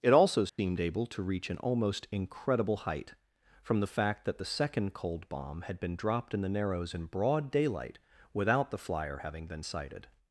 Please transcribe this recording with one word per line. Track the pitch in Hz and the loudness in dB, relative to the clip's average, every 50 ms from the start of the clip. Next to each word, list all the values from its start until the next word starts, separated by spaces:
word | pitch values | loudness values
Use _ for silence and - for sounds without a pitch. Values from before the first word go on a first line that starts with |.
It | - 123 127 | 8 8 10
also | 151 190 190 - 120 101 | 10 8 8 6 2 2
seemed | - _ - 104 92 90 87 | 2 _ 0 0 0 2 0
able | 87 85 - 104 120 | 0 0 0 -2 -4
to | - - - | -4 -4 -4
reach | 95 92 95 90 - - | -2 -2 -2 -2 -2 -6
an | 90 | -8
almost | - - 123 127 120 110 101 101 - - - | -4 -2 0 2 2 2 2 0 -2 -6 -4
incredible | - 101 92 - - - - - 127 117 107 98 107 | -4 -4 -4 -4 -6 -4 0 2 2 2 4 2 0
height, | 95 - - 80 71 - - - _ _ _ _ _ _ _ - - | -2 -2 -4 -4 -4 -6 -10 -18 _ _ _ _ _ _ _ -20 -20
from | - - 117 104 | -2 0 2 2
the | 101 - - | 2 0 2
fact | - 107 104 104 - - | 2 2 2 0 0 -4
that | - 92 - | -4 -4 -4
the | 95 | -6
second | - - - 147 - - - 101 98 - | -6 -2 -2 -2 0 0 -2 -2 -2 -4
cold | - - 87 85 82 87 _ | -4 -4 -4 -4 -4 -6 _
bomb | - 69 67 69 73 85 85 | -8 -8 -6 -6 -8 -8 -8
had | - 92 90 | -8 -8 -6
been | - 87 87 | -4 -4 -4
dropped | 85 - 107 113 120 120 - - | -2 0 0 0 0 -2 -2 -4
in | 104 | -2
the | 95 95 | 0 0
Narrows | 98 104 104 101 92 87 87 85 - | 0 0 0 0 0 -2 -4 -4 -6
in | 87 82 | -6 -8
broad | 80 - 95 101 127 147 156 147 131 | -6 -2 0 2 2 2 0 -2 0
daylight | - 143 151 147 104 73 62 - - - _ _ - - - _ - | 0 2 2 2 0 -4 -6 -8 -12 -16 _ _ -20 -20 -20 _ -2
without | 104 101 104 117 139 135 - | 0 4 4 4 4 2 0
the | - 95 | -4 -8
flyer | - - 90 78 76 71 71 | -4 -2 -2 -2 -2 -4 -6
having | 69 - 76 76 80 80 | -6 -6 -8 -6 -8 -8
been | 82 82 78 | -8 -8 -8
sighted. | 76 - - 82 73 69 - - - - _ _ _ _ | -8 -6 -6 -6 -6 -6 -10 -14 -16 -18 _ _ _ _